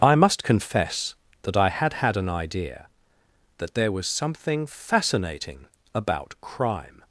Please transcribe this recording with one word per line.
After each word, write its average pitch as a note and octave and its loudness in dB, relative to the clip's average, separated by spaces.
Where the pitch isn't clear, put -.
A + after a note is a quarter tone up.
I C#3+ 8
must F#3 4
confess - 0
that G2 -6
I G2 6
had D#3 0
had A2+ 0
an F#2 -2
idea E2 -6
that - -8
there A2 2
was F#2+ -4
something D#3 -4
fascinating E2 -4
about F#2 -2
crime. G#2+ -4